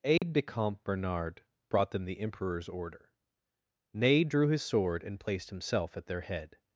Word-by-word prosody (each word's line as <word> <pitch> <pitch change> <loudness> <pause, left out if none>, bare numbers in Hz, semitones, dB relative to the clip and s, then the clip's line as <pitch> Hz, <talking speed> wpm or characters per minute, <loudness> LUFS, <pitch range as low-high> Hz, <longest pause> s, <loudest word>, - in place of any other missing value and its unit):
Aide 170 +2 +4
de 145 - +5
camp 105 -6 -3
Bernard 90 -4 -3 0.3
brought - - +3
them 95 -2 -3
the 95 +1 -7
Emperor's 95 -5 -4
order. 90 -4 -9 0.8
Ney 130 +8 +7
drew 150 -2 +4
his 155 -1 +3
sword 85 -3 +1
and 100 -1 -8
placed 95 +1 -4
himself 95 -2 -2
at - - -10
their 90 - -4
head. 85 -4 -7
100 Hz, 170 wpm, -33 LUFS, 90-125 Hz, 0.8 s, Ney